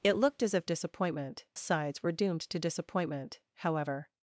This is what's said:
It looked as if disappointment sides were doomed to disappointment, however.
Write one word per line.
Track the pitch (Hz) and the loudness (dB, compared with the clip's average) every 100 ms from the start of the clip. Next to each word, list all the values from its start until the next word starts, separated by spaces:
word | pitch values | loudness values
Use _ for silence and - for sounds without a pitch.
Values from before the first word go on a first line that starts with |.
It | 196 202 | 4 6
looked | 269 - | 4 4
as | 220 | 2
if | 190 | 2
disappointment | - 165 175 - 180 147 135 117 - - | 0 -2 -4 -2 0 0 -6 -8 -14 -14
sides | - 165 147 139 | -2 0 0 -2
were | 170 | -2
doomed | 165 196 165 | 0 0 0
to | - 175 | -4 -2
disappointment, | 165 - - 185 170 143 127 - _ | -2 -4 -4 -2 -2 -4 -8 -14 _
however. | - 180 156 143 139 151 _ | -4 0 0 0 -4 -8 _